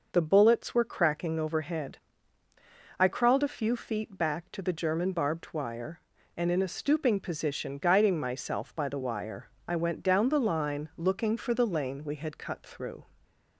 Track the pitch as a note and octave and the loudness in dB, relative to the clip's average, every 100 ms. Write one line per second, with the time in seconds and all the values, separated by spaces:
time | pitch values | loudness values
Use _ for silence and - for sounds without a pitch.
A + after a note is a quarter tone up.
0 | _ F3+ D#3 G3 A3 A3+ - A#3+ A#3 - | _ 0 6 8 8 6 2 -2 -2 2
1 | D#3+ D3+ E3+ D#3+ D#3 D#3 D3 E3 C#3 - | 2 2 -2 -2 0 -2 -2 -4 -4 -10
2 | _ _ _ _ _ _ _ - - - | _ _ _ _ _ _ _ -20 -20 0
3 | F#3 - A#3+ C4 C#4 - A3 A#3+ - G#3+ | 0 4 4 4 2 0 -2 -2 -2 -4
4 | A3 F#3 D#3+ D#3 - - F3+ E3 D#3+ E3 | -4 -2 -2 -2 -6 -4 -4 -2 -2 0
5 | F3+ F3+ C#3+ E3 - D#3+ B2+ A#2 A#2+ E3+ | 0 0 0 -2 -6 -6 -4 -6 -8 -10
6 | _ _ _ - F3 F3 F#3+ - - D4+ | _ _ _ -4 0 0 -2 -4 0 2
7 | C4+ G3+ - D#3 D3+ - C#3 C#3 F3 G3 | 2 0 -2 -4 -4 -4 -8 -2 2 4
8 | G#3+ E3 B2+ B2+ - G#2+ A#2+ - C#3+ C#3 | 4 2 -2 -4 -4 -4 -4 -6 -4 -2
9 | B2+ A2 G2+ G#2 - _ - E3+ E3+ F3 | -4 -4 -6 -8 -12 _ -6 -2 -2 -2
10 | F#3 F#3+ B3 D4 A3+ D#3+ D3 D3 D3+ - | 0 2 2 2 0 0 -2 -4 -6 -2
11 | E3+ F#3+ A3 A3+ - A#3+ A#3 D#3+ C3 C#3 | -2 0 -2 -2 -2 0 0 0 -2 -6
12 | D3+ D3 D#3 - - G#2+ - - B2 B1 | -6 -6 -6 -8 -8 -10 -10 -10 -10 -10
13 | - - _ _ _ | -18 -20 _ _ _